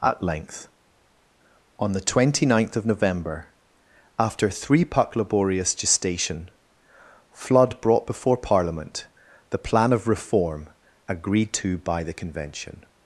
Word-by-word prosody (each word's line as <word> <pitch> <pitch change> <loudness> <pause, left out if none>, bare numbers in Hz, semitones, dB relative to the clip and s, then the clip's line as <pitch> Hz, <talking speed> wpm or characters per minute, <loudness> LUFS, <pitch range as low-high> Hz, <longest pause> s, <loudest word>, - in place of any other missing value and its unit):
At - - +1
length, 80 -4 -6 1.1
on 105 -1 -2
the 95 - -3
twenty 130 +9 +3
ninth 115 -6 +3
of 115 -1 -3
November, 90 -7 -2 0.7
after 110 -1 +1
three 140 - +2
puck' - - 0
laborious 95 -4 +1
gestation, 90 -2 +1 0.8
Flood 130 -1 +3
brought 115 +1 +3
before 125 -1 0
Parliament 85 - -2 0.5
the - - -3
plan 115 +2 +3
of 115 -3 -1
reform 85 -8 -1 0.4
agreed 100 +4 -1
to 95 -2 -3
by 85 0 -4
the 80 - -8
Convention. 80 -4 -10
100 Hz, 120 wpm, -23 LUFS, 85-115 Hz, 1.1 s, twenty